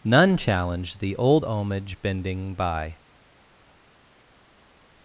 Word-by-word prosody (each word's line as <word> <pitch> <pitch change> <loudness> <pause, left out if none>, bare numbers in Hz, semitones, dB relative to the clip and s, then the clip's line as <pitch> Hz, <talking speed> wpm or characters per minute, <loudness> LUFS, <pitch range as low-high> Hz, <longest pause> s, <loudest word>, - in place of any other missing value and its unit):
None 170 - +7
challenge 90 - -2
the 100 -1 -4
old 135 +5 +4
homage 100 -4 -5
bending 95 -1 -5
by. 80 -3 -4
95 Hz, 85 wpm, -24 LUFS, 90-110 Hz, -, None